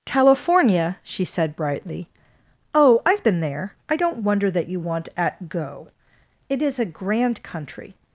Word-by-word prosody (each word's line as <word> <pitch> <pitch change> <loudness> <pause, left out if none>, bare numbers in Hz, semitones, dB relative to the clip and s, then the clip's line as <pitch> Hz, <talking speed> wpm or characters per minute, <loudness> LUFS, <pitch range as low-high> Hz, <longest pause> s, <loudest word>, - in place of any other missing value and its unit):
"California," 265 - +4
she 185 - -4
said, 160 -4 -2
brightly. 160 +3 -5 0.6
"Oh, 275 -6 +7
I've 380 +4 +3
been 195 -7 +3
there. 160 +6 -5 0.2
I 310 - +3
don't 335 -9 -1
wonder 205 -1 +2
that 175 -3 -2
you 180 0 -5
want 165 -1 -5
at 175 0 -3
go. 155 -4 -8 0.6
It 275 +2 -1
is 280 -3 0
a 235 - 0
grand 210 +7 -2
country. 155 -5 -12
190 Hz, 155 wpm, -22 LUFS, 165-260 Hz, 0.6 s, Oh